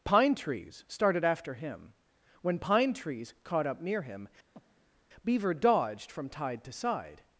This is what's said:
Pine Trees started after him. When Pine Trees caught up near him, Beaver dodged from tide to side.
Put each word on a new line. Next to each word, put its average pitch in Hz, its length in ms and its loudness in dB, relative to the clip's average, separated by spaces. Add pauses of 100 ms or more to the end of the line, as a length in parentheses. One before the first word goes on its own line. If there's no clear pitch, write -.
Pine 254 320 6
Trees - 520 -8
started 180 360 2
after 165 300 0
him. 113 400 -10 (480)
When 175 180 0
Pine 240 340 2
Trees 120 400 -8 (100)
caught 156 240 0
up 135 140 -4
near 190 200 -4
him, 101 260 -10 (960)
Beaver 202 280 0
dodged 139 580 2
from 139 180 -8
tide 127 360 -6
to 131 80 -12
side. 104 500 -6 (160)